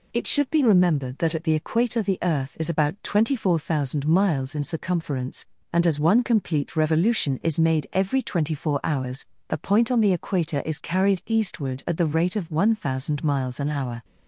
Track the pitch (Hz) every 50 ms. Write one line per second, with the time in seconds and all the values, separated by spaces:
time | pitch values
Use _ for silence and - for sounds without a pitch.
0 | _ _ - 240 220 - - 285 285 _ - 320 269 233 196 180 180 175 160 139
1 | 135 127 135 _ 165 160 170 156 - 160 156 151 _ - - 226 247 226 - 240
2 | 196 - 185 - - 180 160 139 135 - - - 160 - 160 - 151 147 - _
3 | - - - 208 226 - 277 226 - 196 170 160 - - 165 151 143 131 - 147
4 | 139 151 165 185 202 196 151 135 131 131 - 151 143 - - 151 - - 180 170
5 | - - 143 131 127 127 - - - - - _ _ _ - 175 170 175 147 147
6 | 147 160 208 240 233 - 233 214 _ - 160 147 143 - - 160 156 151 160 156
7 | 175 226 233 - - 143 135 120 - 165 151 - 160 165 165 156 - - - 185
8 | 190 196 262 269 226 - - 175 151 - 156 - - 160 143 - - 165 147 135
9 | 131 127 131 - - - - - _ _ 165 156 - - 196 220 233 - 254 233
10 | 214 202 185 170 - - 202 180 160 - - 139 - 160 156 - - - 165 185
11 | 190 202 196 180 _ - 226 226 214 - - - 143 135 131 131 - - 165 165
12 | 170 156 143 160 170 180 - 214 170 - 151 151 190 226 220 - - 139 131 131
13 | - - 147 143 147 151 143 135 131 127 127 - 139 147 151 143 135 123 120 117
14 | - _ _ _ _